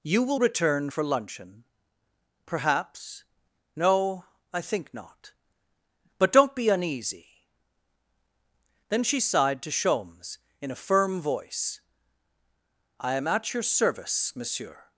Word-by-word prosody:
"You 205 +11 +2
will 275 +2 -1
return 155 - +1
for 155 +2 -3
luncheon?" 115 -6 -6 0.8
"Perhaps... - - -2 0.5
no, 190 +2 +2 0.3
I 175 -1 -3
think 190 -4 -5
not... - - -16 0.9
but 190 0 +4
don't 275 +1 +7
be 240 -3 -1
uneasy." 175 - -2 1.4
Then 225 +4 0
she 270 +4 +2
sighed 135 - +2
to 155 - -8
Sholmes, 90 - -2 0.2
in 140 - -8
a 130 - -7
firm 195 +1 +1
voice: 150 -3 -4 1.2
"I 125 +1 -3
am 135 0 -2
at 220 0 0
your 240 - -3
service, - - +1
monsieur." - - -7
175 Hz, 115 wpm, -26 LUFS, 135-215 Hz, 1.4 s, don't